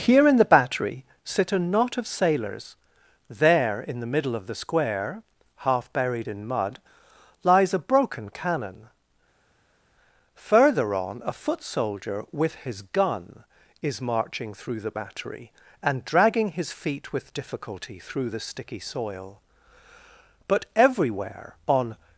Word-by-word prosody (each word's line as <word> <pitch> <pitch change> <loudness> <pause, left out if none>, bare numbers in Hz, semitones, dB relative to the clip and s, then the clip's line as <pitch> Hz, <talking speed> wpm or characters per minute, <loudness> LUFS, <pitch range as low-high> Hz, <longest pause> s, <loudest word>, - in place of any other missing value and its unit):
Here 275 +4 +8
in 280 -3 +7
the 220 - +8
battery 130 -4 +4 0.2
sit 185 -2 0
a 195 - +2
knot 210 +8 +1
of 245 -3 -4
sailors; 150 - -1 0.5
there 155 -10 +4
in 140 -5 -8
the 115 0 -7
middle 135 -3 -1
of 100 -5 -8
the - - -7
square, 150 - -2 0.4
half 125 -2 -1
buried 125 -4 -2
in 105 +1 -9
mud, 115 -5 -3 0.6
lies 185 +1 +6
a 190 - +2
broken 225 - +1
cannon; 110 - -5 1.4
further 230 - +5
on, 95 0 -4
a - - -3
foot - - -4
soldier, 100 0 -4
with 160 +1 -1
his 110 -6 -8
gun, 115 - -2 0.4
is 140 -3 -4
marching 115 -2 -3
through 110 +3 -8
the 110 - -5
battery, 105 -2 -10 0.3
and 135 -4 0
dragging 220 +5 +4
his 175 -3 -5
feet 145 -3 -6
with - - -6
difficulty - - -9
through 130 -4 -5
the 115 0 -7
sticky - - -9
soil. 100 -3 -8 1.1
But 200 +1 +2
everywhere, 155 - +2
on 125 -5 +1
130 Hz, 135 wpm, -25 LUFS, -, 1.4 s, Here